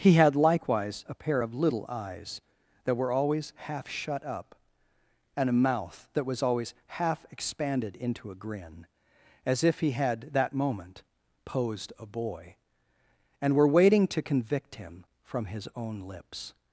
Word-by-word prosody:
He 195 -2 +10
had 155 -3 +8
likewise 145 -10 +3
a - - -8
pair 145 -6 0
of 115 -1 -4
little 155 +5 +1
eyes 100 -6 -8 0.5
that 125 - +2
were 125 0 -1
always 145 +3 +1
half 145 -3 -8
shut 145 -2 -4
up, - - -8 0.8
and 135 -2 +1
a 120 0 +4
mouth 125 -9 0
that 150 -3 0
was 130 -2 -3
always 120 -2 0
half 165 -2 -2
expanded 130 - -3
into 120 -4 -5
a - - -11
grin, 90 -5 -11 0.6
as 130 -1 +2
if 165 -1 +4
he 155 -3 +3
had, 130 +1 -2
that 135 0 +2
moment, 100 -10 -3 0.4
posed 115 -6 -3
a 115 - -12
boy, 105 -6 -7 0.9
and 140 0 +3
were 145 0 +9
waiting 190 +6 +8
to 160 - -2
convict 140 -2 -2
him 90 -3 -15 0.2
from 115 - -5
his 105 +1 -8
own 110 -4 -7
lips. 85 -9 -11
125 Hz, 160 wpm, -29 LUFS, 105-145 Hz, 0.9 s, He